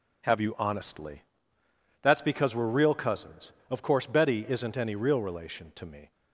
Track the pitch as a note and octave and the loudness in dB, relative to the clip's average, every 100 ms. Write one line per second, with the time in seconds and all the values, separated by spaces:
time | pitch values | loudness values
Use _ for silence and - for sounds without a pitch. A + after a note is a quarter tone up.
0 | _ _ - A2 G#2+ - G#2 G#2 - - | _ _ 0 2 2 0 -2 -2 -8 -12
1 | D2+ D2 _ _ _ _ _ _ _ _ | -12 -14 _ _ _ _ _ _ _ _
2 | C#3 D3+ D#3+ C3+ C#3 A2+ A#2 B2+ D3+ D3+ | 4 4 2 2 0 2 0 4 4 2
3 | B2+ G2 - - - _ _ C3 - C3+ | -2 -4 -6 -20 -20 _ _ -6 2 2
4 | - D3+ D#3 A2 A2 B2 A#2 C3 A2+ G2+ | 4 4 4 2 -2 -4 -4 -4 -4 -2
5 | B2 C#3 G2+ E2+ E2 - E2 - E2+ D2 | 0 0 0 -6 -10 -14 -16 -14 -14 -14
6 | D2 _ _ | -20 _ _